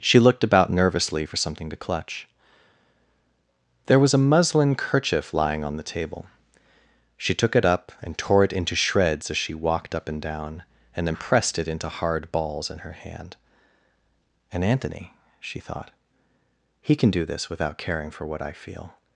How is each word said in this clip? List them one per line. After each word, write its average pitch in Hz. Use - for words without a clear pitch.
She -
looked 123
about 95
nervously 87
for -
something 80
to 80
clutch. -
There 135
was 139
a 135
muslin 147
kerchief -
lying 78
on 76
the 78
table; 82
she -
took -
it 113
up 90
and 85
tore 98
it 98
into 87
shreds 82
as 82
she -
walked 80
up 82
and 78
down, 78
and 87
then 80
pressed -
it 80
into 80
hard 80
balls 78
in 80
her 82
hand. 82
'And 87
Anthony,' 92
she -
thought, -
'he 151
can 123
do 85
this 76
without 78
caring 80
for -
what 78
I 76
feel. 85